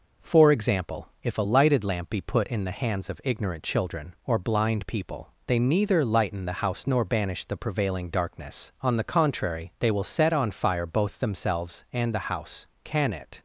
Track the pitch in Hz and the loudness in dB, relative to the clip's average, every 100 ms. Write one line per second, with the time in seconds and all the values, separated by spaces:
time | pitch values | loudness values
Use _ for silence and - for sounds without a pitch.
0 | _ _ - 160 151 139 123 95 - - | _ _ 4 8 8 6 2 0 -2 -8
1 | - _ 123 - 101 123 151 139 101 87 | -10 _ -4 -2 2 4 4 4 0 -4
2 | 87 104 - 120 104 113 95 95 120 98 | -4 -6 0 0 0 -2 -4 -4 -2 -2
3 | 95 90 135 110 101 82 - 123 92 82 | -4 -6 -4 -2 -2 -4 -2 -2 -2 -6
4 | 78 - - 113 92 107 110 110 - 110 | -10 -12 -2 -2 2 2 2 0 -2 -6
5 | - - - _ - 120 123 175 208 180 | -6 -10 -12 _ 0 2 4 2 4 2
6 | 123 113 104 98 90 90 98 92 - 127 | 4 2 2 -2 -6 -2 -4 -2 0 0
7 | 98 110 98 90 - 101 117 95 98 92 | 2 0 0 -4 -6 -6 -4 0 0 0
8 | 87 90 87 - 71 - - _ 131 117 | -2 -2 -2 -6 -8 -8 -8 _ -2 0
9 | - 170 151 - 92 82 85 _ 117 101 | 0 2 2 0 -2 -4 -8 _ 0 0
10 | 98 - 156 156 117 - 104 90 85 110 | 0 2 2 2 -2 0 0 0 0 0
11 | 104 - 113 95 107 85 87 - - 123 | 0 -2 -4 -2 -2 -2 -4 -10 -6 -2
12 | 120 107 - 87 - - - _ - 151 | -2 -2 -4 -6 -6 -10 -12 _ -4 0
13 | 135 82 64 - | 0 -2 -10 -18